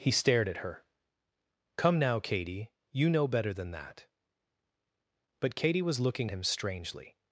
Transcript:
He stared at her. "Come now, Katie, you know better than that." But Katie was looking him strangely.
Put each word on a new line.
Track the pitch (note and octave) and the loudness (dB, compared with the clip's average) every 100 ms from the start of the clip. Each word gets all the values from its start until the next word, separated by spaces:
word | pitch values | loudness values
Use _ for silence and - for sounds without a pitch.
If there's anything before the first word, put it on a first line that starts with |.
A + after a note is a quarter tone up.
He | C3+ | 2
stared | - - A#2+ G2+ | 2 4 4 2
at | E2+ | -4
her. | F#2 - _ _ _ _ _ _ _ _ _ | -8 -10 _ _ _ _ _ _ _ _ _
"Come | - E3+ E3+ | 2 4 4
now, | C3+ A#2 | 2 0
Katie, | - G2 F2 F#2 A2 _ _ | 0 -2 -2 -8 -10 _ _
you | C3 D#3+ | 2 4
know | D#3+ C#3 | 4 2
better | A#2+ G#2+ | 0 0
than | F#2+ F2+ | -4 -6
that." | E2 C#2 - - _ _ _ _ _ _ _ _ _ _ _ _ _ | -8 -12 -16 -20 _ _ _ _ _ _ _ _ _ _ _ _ _
But | C3 | -4
Katie | - D#3 F3+ | 0 0 2
was | F3 B2+ | 0 0
looking | B2 B2 A2+ | 0 0 -4
him | F#2+ | -4
strangely. | F2+ - G#2 F#2 E2+ C#2+ C2 _ _ | -4 -2 -4 -6 -10 -12 -16 _ _